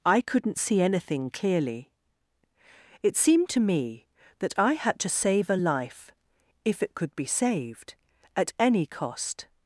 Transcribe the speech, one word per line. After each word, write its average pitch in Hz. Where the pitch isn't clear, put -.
I 196
couldn't 226
see 202
anything 165
clearly. 139
It 208
seemed 330
to -
me 143
that -
I 214
had -
to 190
save 202
a 190
life, 151
if 214
it -
could -
be 143
saved, 143
at -
any 226
cost. -